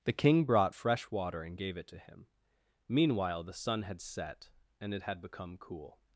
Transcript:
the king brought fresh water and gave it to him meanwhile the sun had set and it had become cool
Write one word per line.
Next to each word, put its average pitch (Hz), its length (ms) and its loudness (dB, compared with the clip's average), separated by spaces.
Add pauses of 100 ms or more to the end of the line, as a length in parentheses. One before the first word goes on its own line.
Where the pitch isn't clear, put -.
the 123 100 0
king 156 320 6
brought 104 300 6
fresh - 380 -2
water 87 320 -4
and 85 140 -10
gave 92 220 -6
it 82 100 -10
to 87 100 -16
him - 300 -20 (600)
meanwhile 101 560 2
the 90 100 -10
sun 110 300 -2
had 95 160 -8
set - 520 -10 (280)
and 101 140 -6
it 98 100 -6
had 92 200 -6
become 90 340 -12
cool 78 420 -14 (160)